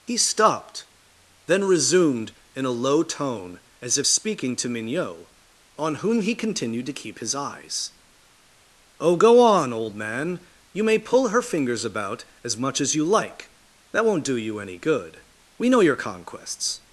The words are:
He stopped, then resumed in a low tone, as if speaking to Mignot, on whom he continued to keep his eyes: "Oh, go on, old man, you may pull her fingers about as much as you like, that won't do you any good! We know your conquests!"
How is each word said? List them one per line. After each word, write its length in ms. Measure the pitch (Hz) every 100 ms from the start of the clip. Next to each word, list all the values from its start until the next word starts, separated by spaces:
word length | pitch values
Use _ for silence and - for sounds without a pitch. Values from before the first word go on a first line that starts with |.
He 120 | - 240
stopped, 680 | - - 214 113 - - - _ _ _ _ _
then 180 | - 190
resumed 680 | 196 175 131 180 165 120 107 - _
in 100 | 135
a 60 | 131
low 320 | 120 131 147
tone, 560 | 160 - 139 113 90 87 _ _
as 160 | 123 143
if 100 |
speaking 520 | 131 - 214 208 131 120
to 120 | 127
Mignot, 580 | 120 113 160 123 82 - _ _ _ _ -
on 200 | 156 143
whom 240 | 196 233
he 140 | 196
continued 520 | 233 220 185 117 117 131
to 60 |
keep 260 | 135 110 -
his 160 | 113
eyes: 560 | 131 135 - 76 - - _ _ _ _ _ _ _ _ _ _ _
"Oh, 160 | 151 170
go 240 | 220 240
on, 320 | 240 190 131
old 220 | 113 110
man, 460 | 104 107 117 160 175 - _ _
you 100 | 180
may 160 | 220 220
pull 300 | 220 254 254
her 140 | 226
fingers 420 | 233 170 127 117
about 400 | 113 104 98 120 - _
as 140 | 123 110
much 240 | 135 -
as 140 | 135
you 100 | 151
like, 460 | 156 208 110 - - _ _ _ _
that 120 | 202
won't 200 | 220 185
do 120 | 139 123
you 220 | 110 104
any 180 | 98 90
good! 440 | 151 135 82 - _ _ _ _
We 120 | 240
know 120 | 254
your 160 | 175 123
conquests!" 840 | 120 90 85 - - - - - _